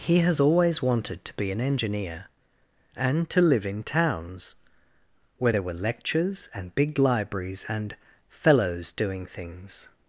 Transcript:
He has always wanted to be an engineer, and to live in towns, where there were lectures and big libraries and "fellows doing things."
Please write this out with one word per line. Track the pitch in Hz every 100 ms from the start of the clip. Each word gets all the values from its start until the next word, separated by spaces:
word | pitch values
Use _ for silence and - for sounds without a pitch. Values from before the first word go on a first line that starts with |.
He | - 175
has | 170 147
always | 143 170 175 160
wanted | 127 120 - 85
to | -
be | - 98
an | 101
engineer, | 131 139 107 104 90 85 - _ _ _ _ _ _
and | - 127 151 165
to | 185
live | 170 123 98
in | 101
towns, | - - 143 90 85 95 - - _ _ _ _ _ _ _ _
where | 123
there | 107
were | 90
lectures | 87 104 120 - 160 180 190 -
and | 98 90
big | - 147 143
libraries | 135 120 101 98 92 95 -
and | 110 104 - _ _ _
"fellows | - 160 139 95 87 87
doing | - 104 95 90
things." | - 85 87 95 - - _